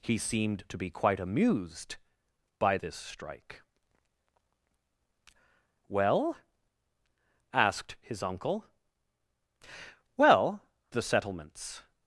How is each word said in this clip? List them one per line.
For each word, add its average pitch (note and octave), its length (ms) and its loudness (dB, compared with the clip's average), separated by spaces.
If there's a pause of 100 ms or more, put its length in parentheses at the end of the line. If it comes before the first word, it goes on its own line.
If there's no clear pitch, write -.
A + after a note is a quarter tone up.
He A#2 160 -2
seemed G#2+ 520 -2
to - 80 -12
be F2+ 120 -6
quite G2 300 0
amused G2+ 760 -2 (640)
by G2 200 2
this E2+ 180 -8
strike. - 680 -16 (2250)
"Well?" A#2+ 480 2 (1160)
asked A2 480 0
his G#2 200 -12
uncle. A2+ 460 -4 (1500)
"Well, G3+ 480 6 (300)
The A#2 80 0
settlements. F#2+ 800 -4 (240)